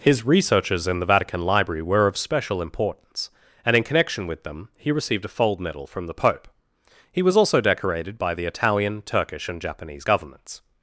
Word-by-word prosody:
His 135 -5 +4
researches 135 - +3
in 90 -1 0
the 90 - -3
Vatican 100 -3 +3
Library 90 -4 +1
were 100 +4 +4
of 100 - -2
special - - -2
importance, - - -5 0.3
and 115 0 +4
in 115 - +6
connection 140 - +1
with 80 -2 -8
them 80 +9 -12
he 150 - -3
received 150 -9 -1
a - - -5
fold 105 -5 0
medal 85 -5 -7
from 90 +4 -9
the 80 - -8
Pope; - - +1 0.6
he 185 - -1
was 185 +2 +4
also 210 -3 +6
decorated 90 +6 -1
by 85 - -2
the 85 0 -6
Italian, 105 +2 0
Turkish - - -3
and 85 -2 -8
Japanese 75 -3 -10
governments. - - -2
100 Hz, 190 wpm, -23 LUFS, 85-115 Hz, 0.6 s, in